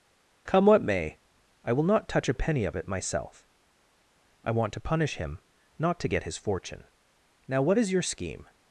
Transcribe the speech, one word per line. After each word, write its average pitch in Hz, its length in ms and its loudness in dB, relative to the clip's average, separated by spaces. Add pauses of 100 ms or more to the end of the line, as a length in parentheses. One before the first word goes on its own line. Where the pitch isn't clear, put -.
(460)
Come 190 180 4
what 214 160 8
may, 90 380 -2 (460)
I 117 80 0
will 139 100 2
not 208 260 2
touch - 200 0
a 127 60 0
penny 143 300 0
of 85 120 -4
it - 100 -6
myself. - 600 -6 (960)
I 113 80 0
want 113 220 0
to 110 60 -8
punish 160 360 -2
him, 80 240 -8 (360)
not 170 240 -2
to - 80 -2
get 87 140 0
his 85 140 -10
fortune. - 480 -6 (640)
Now 135 120 0
what 175 160 2
is 214 140 2
your 185 120 2
scheme 80 460 -8 (220)